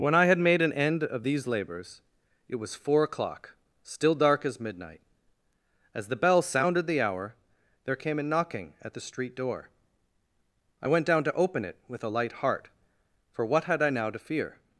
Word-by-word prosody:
When 145 +3 +3
I 175 +1 +8
had 185 0 +6
made 175 -1 +5
an 160 -3 +3
end 150 +3 +1
of 130 -5 -4
these 140 -1 -1
labors, 95 -7 -6 0.5
it 125 - -5
was 110 -3 -8
four 150 +1 +3
o'clock, 150 - -7 0.3
still 155 +2 +2
dark 145 -1 +4
as 135 -2 -4
midnight. 90 -8 -11 0.9
As 105 -3 -8
the 130 - -3
bell 180 +3 +6
sounded 175 +4 +1
the 155 -6 +1
hour, 100 0 -3 0.5
there 135 +1 -2
came 150 +3 -4
a - - -2
knocking 150 - -2
at - - -13
the - - -11
street 125 -1 -8
door. 130 -1 -6 1.1
I - - -2
went 165 -1 +3
down 160 -3 +4
to 150 - 0
open 180 +2 0
it - - -10
with 120 -2 -11
a 110 - -3
light 115 +1 -2
heart, - - -1 0.6
for 115 - -3
what 160 +6 +2
had 165 -3 0
I 150 - +5
now 115 -6 -1
to - - -10
fear? - - -5
145 Hz, 195 wpm, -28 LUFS, 115-160 Hz, 1.1 s, I